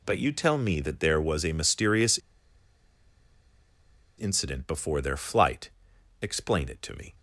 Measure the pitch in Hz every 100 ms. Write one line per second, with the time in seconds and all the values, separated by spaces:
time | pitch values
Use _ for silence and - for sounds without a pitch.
0 | - 101 139 143 165 151 113 78 76 67
1 | 80 78 78 78 85 80 78 - 107 110
2 | 113 - _ _ _ _ - _ _ _
3 | - _ _ - _ _ _ _ _ -
4 | _ - 104 95 69 65 - 76 - 73
5 | 67 69 - 117 73 - - _ - -
6 | _ _ 110 - - 98 65 - - -
7 | - -